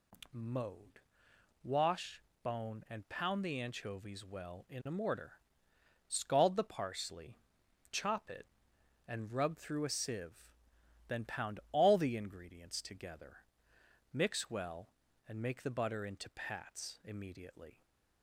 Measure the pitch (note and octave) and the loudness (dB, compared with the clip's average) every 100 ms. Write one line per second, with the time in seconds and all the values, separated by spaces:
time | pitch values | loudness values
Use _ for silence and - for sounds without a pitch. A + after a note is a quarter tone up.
0 | _ - - A#2+ A2+ B2+ A2 F2+ G#2 - | _ -18 -12 -6 -2 -2 -2 -6 -18 -20
1 | _ _ - - _ _ C#3+ C#3 D#3+ F3+ | _ _ -20 -20 _ _ 0 6 6 4
2 | - - _ _ B2 A#2 A2 A2 - A2+ | -4 -12 _ _ -2 0 -2 -6 -6 -8
3 | - - F3 G3 F#3+ C3+ A#2+ - G#2+ G2 | -6 -2 2 2 0 0 -2 -4 -4 -4
4 | G#2 F#2+ G2 G2 F2+ F2+ - C3+ C3+ F3+ | -6 -8 -8 -6 -6 -8 -10 -8 -4 0
5 | G#3+ B2 D#2+ - _ _ _ _ _ _ | 0 0 -4 -16 _ _ _ _ _ _
6 | _ - - C#3 F3+ F#3+ G#3+ - F#2+ - | _ -4 4 8 8 6 0 -2 -2 -2
7 | - E2+ D#2 - _ _ _ _ _ - | -6 -8 -12 -14 _ _ _ _ _ -2
8 | G3 G#3+ - - - _ _ _ _ _ | 0 0 -2 -10 -12 _ _ _ _ _
9 | - A#2 G#2+ B2 D3+ D#3+ - D3+ D3 - | -6 -4 0 4 2 2 -2 0 2 0
10 | - A2 E2+ - - - - - - - | 0 -2 -4 -12 -20 -20 -20 -20 -20 -20
11 | - A#2 A2 - A2 G#2+ - D3 F#3 G#3 | -4 -4 -2 -2 -2 -2 0 8 10 10
12 | D3 A2+ G2+ F#2+ F2 F2 F2 - - G2 | 6 0 -4 -8 -12 -14 -8 -8 -6 -10
13 | F#2 D#2 C#2+ - _ _ _ - - - | -8 -10 -14 -18 _ _ _ -20 -20 -20
14 | _ B2+ E3+ - - A2 F2+ E2 G#2 _ | _ 2 2 2 -2 -2 -2 -6 -12 _
15 | _ _ - A2 A#2+ B2+ C#3 B2 A2+ G#2+ | _ _ -10 -4 -2 -2 -2 0 0 0
16 | G2+ G2 - - - G#2 - - - - | -4 -6 -10 -8 -6 -6 -8 -8 -8 -10
17 | - G#2 G2 F#2 F2+ - E2 - _ _ | -10 -8 -8 -10 -14 -14 -16 -18 _ _
18 | _ _ | _ _